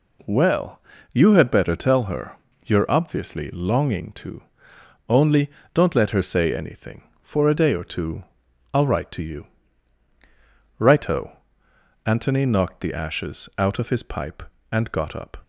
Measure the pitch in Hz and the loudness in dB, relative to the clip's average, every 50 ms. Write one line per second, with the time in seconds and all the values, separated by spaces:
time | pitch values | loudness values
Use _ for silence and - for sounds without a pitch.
0 | _ _ _ _ - - 101 120 160 185 131 - - - - _ _ - - - | _ _ _ _ -6 -2 0 2 2 2 0 -2 -6 -10 -14 _ _ -20 -20 -20
1 | - _ _ 120 151 214 208 180 131 123 - 104 90 - 85 - - 127 131 131 | -20 _ _ 4 6 8 8 6 6 6 4 2 2 2 -2 0 2 2 2 2
2 | 110 98 85 62 - - - _ _ _ _ _ _ - 107 101 - - 127 160 | 2 -2 -6 -6 -8 -12 -18 _ _ _ _ _ _ 2 2 2 2 2 0 0
3 | 175 - - - 87 - - 82 76 - - 85 87 92 113 131 147 139 104 85 | 0 -2 -6 -6 -6 -6 -8 -8 -8 -8 -8 -4 -2 0 0 0 0 0 -2 -4
4 | 85 104 - - - - - - _ _ _ _ _ - - - - - _ _ | -6 -10 -14 -12 -12 -12 -12 -12 _ _ _ _ _ -20 -20 -20 -20 -20 _ _
5 | _ - 117 131 151 151 147 147 143 143 - - - _ _ 165 180 175 - 123 | _ 2 4 4 4 4 4 2 0 -2 -8 -20 -20 _ _ 2 2 4 4 2
6 | 107 - - 101 90 - - 90 85 80 60 62 80 - - - - - 53 - | 2 2 2 -2 -2 0 0 0 0 0 0 -4 -6 -10 -14 -16 -16 -18 -18 -18
7 | _ _ _ _ _ - - 147 147 151 151 156 160 147 107 85 85 _ - - | _ _ _ _ _ -6 -2 0 2 2 2 2 2 0 0 -2 -4 _ -6 -6
8 | 82 80 82 95 92 _ _ _ _ _ _ _ _ _ - 139 147 139 107 85 | -4 -4 -6 -8 -12 _ _ _ _ _ _ _ _ _ 0 0 2 2 0 0
9 | 82 _ - - 82 80 76 71 - _ _ _ _ _ _ _ _ _ _ _ | -2 _ -8 -8 -8 -8 -8 -12 -12 _ _ _ _ _ _ _ _ _ _ _
10 | _ _ _ _ _ _ _ _ _ _ _ _ _ _ _ _ 110 123 147 147 | _ _ _ _ _ _ _ _ _ _ _ _ _ _ _ _ 4 4 4 4
11 | - - 80 64 50 - - _ _ _ _ _ _ _ _ _ _ _ _ _ | 2 -2 -4 -4 -4 -8 -16 _ _ _ _ _ _ _ _ _ _ _ _ _
12 | _ 113 110 113 - 143 135 135 139 131 110 95 90 87 - _ - 80 - 80 | _ -2 -2 0 0 0 0 0 0 2 2 0 0 -2 -4 _ -6 -6 -6 -6
13 | 80 78 - - - 76 - - - - _ - 98 98 95 - 120 - 127 120 | -8 -6 -8 -8 -8 -8 -8 -10 -12 -10 _ -2 -2 -2 0 -2 -4 -4 -4 -6
14 | - _ - 87 73 76 - - - - _ _ _ _ - 110 113 - - 85 | -4 _ -8 -8 -8 -8 -10 -14 -20 -20 _ _ _ _ -4 -4 -4 -2 -4 -4
15 | 78 78 - - - - - - - | -4 -4 -8 -12 -12 -14 -18 -20 -18